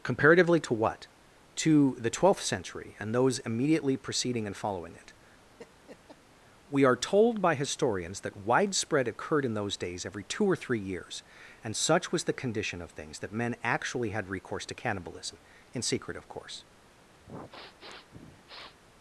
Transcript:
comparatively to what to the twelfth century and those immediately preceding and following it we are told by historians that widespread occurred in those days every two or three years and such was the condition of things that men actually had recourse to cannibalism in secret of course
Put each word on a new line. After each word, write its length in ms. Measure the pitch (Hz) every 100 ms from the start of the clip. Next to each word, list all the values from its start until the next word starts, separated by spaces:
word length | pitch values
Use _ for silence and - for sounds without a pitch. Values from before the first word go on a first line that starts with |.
comparatively 560 | - 120 147 175 170 170
to 120 | -
what 320 | 110 107 - - - - - - -
to 380 | 156 151 139 127
the 100 | 113
twelfth 320 | - 180 190
century 540 | - 98 - 85 - -
and 160 | 107
those 240 | 120 131 120
immediately 580 | 123 113 143 160 139 135
preceding 500 | - 110 127 120 104
and 100 | 95
following 380 | 113 95 82
it 180 | - - - - - - - - - - - - - - - - - -
we 160 | 139
are 140 | 135 120
told 440 | - 196 233 220
by 140 | 180
historians 640 | 139 139 - 139 98 85 98
that 140 | 101
widespread 720 | 101 98 131 202 185 - 151 120
occurred 380 | 101 - 156
in 80 | 135
those 240 | 107 101 -
days 280 | 92 87
every 200 | 98 104
two 180 | 92 -
or 140 | 208 160
three 240 | - 117
years 420 | 95 90 - - - - - -
and 140 | 113 104
such 340 | - 170 -
was 140 | 170
the 80 | -
condition 480 | - 127 107 95 87
of 100 | 82
things 280 | - 78 76
that 120 | 92
men 240 | 107 120 117
actually 460 | 117 120 - 131 113
had 200 | 107 95
recourse 360 | 92 - 92
to 100 | -
cannibalism 640 | - 120 98 85 - - - - - -
in 100 | 127
secret 340 | - 120 - 87
of 100 | -
course 380 | - - - - - - _ - - - - - - - - - - - - - - - - - - - _